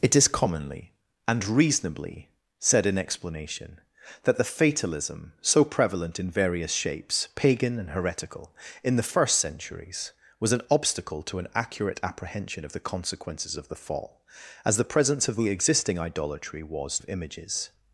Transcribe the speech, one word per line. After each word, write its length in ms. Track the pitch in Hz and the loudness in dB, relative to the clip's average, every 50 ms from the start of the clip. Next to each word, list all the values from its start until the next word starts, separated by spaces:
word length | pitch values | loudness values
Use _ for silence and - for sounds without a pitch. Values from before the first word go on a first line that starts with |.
It 140 | - 131 - | 4 6 6
is 120 | 143 139 | 6 6
commonly, 640 | - - - - 104 85 78 73 71 69 - - - _ _ _ _ _ _ _ | 6 4 0 0 0 0 -4 -6 -8 -10 -12 -14 -18 _ _ _ _ _ _ _
and 180 | - 117 120 98 | 0 0 0 0
reasonably, 840 | 101 110 135 165 156 139 - - 87 76 - 76 85 - - - _ _ _ _ _ _ | 2 4 6 6 6 4 0 -2 -4 -6 -6 -8 -8 -10 -12 -16 _ _ _ _ _ _
said 300 | _ - - - 113 92 | _ 2 4 4 6 4
in 100 | 101 95 | 4 2
explanation, 800 | 95 92 - - - - 87 80 78 76 73 - - - 82 82 - _ _ _ _ - - - - _ | 0 -2 -2 -6 -8 -6 -8 -8 -8 -8 -10 -10 -10 -12 -14 -16 -20 _ _ _ _ -20 -20 -20 0 _
that 160 | - 123 - | 2 2 2
the 40 | 123 | 0
fatalism, 920 | - - - 160 151 147 - - 87 80 76 71 - - 82 80 82 - _ | -2 2 4 4 4 4 2 -2 -2 -2 -4 -4 -6 -8 -10 -12 -16 -18 _
so 220 | - - - 151 147 | 0 4 6 6 6
prevalent 560 | 147 - - 123 101 98 90 85 85 - - | 6 6 2 4 4 4 -2 -2 -4 -4 -4
in 120 | 95 90 | -6 -2
various 400 | 85 104 95 90 87 87 82 76 | 2 2 2 2 2 0 -2 -2
shapes 560 | - - - 82 71 82 - - - - - - _ | -2 -2 -2 -2 -4 -4 -4 -4 -4 -4 -4 -4 _
pagan 420 | - - 139 127 117 127 120 120 | 4 4 4 4 4 2 -2 -2
and 140 | 117 95 82 | -4 -6 -4
heretical, 600 | - 95 87 90 85 - - - - - - - _ - - - - - - | -4 -2 -2 -2 -2 -4 -10 -10 -12 -14 -14 -16 _ -18 -18 -18 -16 -4 0
in 120 | 131 127 | 2 2
the 80 | 117 110 | 2 2
first 340 | - - 185 147 - - | 2 2 2 4 4 4
centuries, 760 | - - 76 - 82 - - - 85 80 85 90 - - - _ _ _ - _ _ | 2 2 0 -4 -8 -10 -10 -10 -12 -12 -12 -10 -10 -10 -12 _ _ _ -20 _ _
was 140 | 110 107 123 | 2 2 2
an 100 | 120 - - | 2 4 2
obstacle 500 | 147 147 147 - - - - - - 76 | 2 4 4 0 -2 -2 -6 -6 -8 -8
to 160 | 82 - - | -8 -6 -6
an 100 | 92 87 - - | -6 -6 -2 -2
accurate 460 | 113 120 - - - 107 98 - - | -4 -4 -2 -4 -2 -2 -2 -2 -2
apprehension 640 | - 87 - - 92 87 - 104 95 - - - 76 | -4 -6 -4 -6 -10 -8 -6 -8 -8 -6 -8 -10 -10
of 60 | 71 | -8
the 80 | - 82 | -10 -8
consequences 760 | _ - - 90 82 - - - - 87 78 76 - 78 - | _ -4 -6 -4 -4 -6 -8 -6 -8 -10 -8 -8 -8 -6 -8
of 120 | 73 73 | -8 -8
the 80 | _ 78 | _ -12
fall, 480 | - - - 76 69 - - _ _ _ _ - - - - - - - | -12 -6 -6 -6 -6 -6 -10 _ _ _ _ -20 -20 -18 -18 -20 -2 0
as 120 | - 107 | 2 2
the 80 | 107 123 | 2 2
presence 420 | - - 156 143 139 147 139 - | 4 4 4 4 4 2 2 0
of 80 | - 110 | 0 2
the 140 | 107 117 101 | 2 2 2
existing 500 | 98 92 - - 156 - - - 95 87 | 2 2 2 2 2 2 2 0 -2 0
idolatry 640 | 82 85 - - 76 73 73 73 - - - 78 80 | -2 -4 -2 -4 -4 -2 -4 -6 -8 -10 -10 -10 -10
was 340 | 76 80 73 69 71 - | -8 -6 -6 -6 -4 -6
of 120 | - - - | -6 -6 -6
images. 640 | 98 92 85 76 - 85 82 - - - - - _ _ _ _ | -6 -6 -6 -8 -10 -14 -10 -8 -6 -6 -8 -10 _ _ _ _